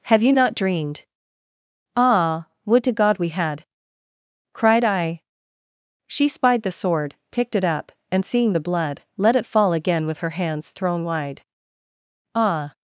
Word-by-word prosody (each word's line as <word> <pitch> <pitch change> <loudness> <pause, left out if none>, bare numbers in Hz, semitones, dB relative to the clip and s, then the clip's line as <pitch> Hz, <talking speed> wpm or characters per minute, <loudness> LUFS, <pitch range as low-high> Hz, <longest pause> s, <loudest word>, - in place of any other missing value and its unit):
Have 220 -1 +4
you 265 +3 +6
not 260 -2 +4
dreamed?" 165 -7 -2 0.9
"Ah, 170 -10 +3 0.2
would 235 +3 +4
to 255 - +2
God 210 -3 +2
we 170 -1 -1
had!" 160 -2 -4 0.9
cried 225 +1 +4
I. 170 -6 0 0.9
She 290 0 +2
spied 250 -5 +2
the 190 - -2
sword, 160 -6 -2 0.2
picked 240 -1 -2
it 200 - +1
up, 160 -4 -1 0.2
and 190 +1 +1
seeing 240 -4 +1
the 165 - +1
blood, 160 -3 -3
let 220 +5 +4
it 250 - +1
fall 210 -5 +3
again 165 -1 0
with 160 -1 -4
her 165 -2 -4
hands 165 -3 -4
thrown 175 -3 -3
wide. 155 -4 -5 0.9
"Ah!" 170 -11 0
180 Hz, 155 wpm, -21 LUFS, 160-225 Hz, 0.9 s, you